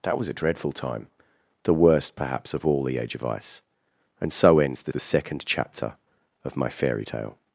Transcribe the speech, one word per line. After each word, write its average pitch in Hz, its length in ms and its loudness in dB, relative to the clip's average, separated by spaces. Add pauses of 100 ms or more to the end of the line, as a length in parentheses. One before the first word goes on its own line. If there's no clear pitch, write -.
That 92 140 -2
was 107 100 -4
a 73 60 -6
dreadful 78 380 -2
time; 57 380 -8 (540)
the 85 120 4
worst, 80 400 4
perhaps, 65 400 -6
of 73 100 -6
all 71 180 2
the 65 140 -2
age 58 160 -6
of 60 100 -8
Ice; 55 380 -6 (580)
and 80 140 -4
so 85 240 8
ends 69 240 2
the - 100 -8
the 71 100 -4
second - 460 -2
chapter - 520 -4 (500)
of - 100 -8
my 64 140 -2
fairy 57 340 -2
tale. 53 360 -8 (160)